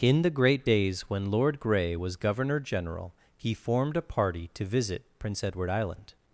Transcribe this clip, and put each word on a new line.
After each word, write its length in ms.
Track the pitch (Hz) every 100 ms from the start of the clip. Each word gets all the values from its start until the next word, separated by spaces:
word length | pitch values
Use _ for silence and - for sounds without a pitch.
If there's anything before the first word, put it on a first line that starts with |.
In 220 | 123 147
the 80 | 175
great 340 | 143 127 139
days 460 | 123 107 98 92 -
when 200 | 98 98
Lord 300 | 107 139 147
Grey 380 | 113 101 87
was 220 | 85 90
Governor 440 | 90 107 104 135 147
General 540 | 135 98 85 82 87 - _ _
he 160 | 113
formed 420 | 110 - 120 143
a 60 | 160
party 480 | - - 98 85 85
to 120 | -
visit 400 | 98 123 107 90 _ _
Prince 220 | 107 98
Edward 280 | 101 95 90
Island. 460 | 101 101 - - _ _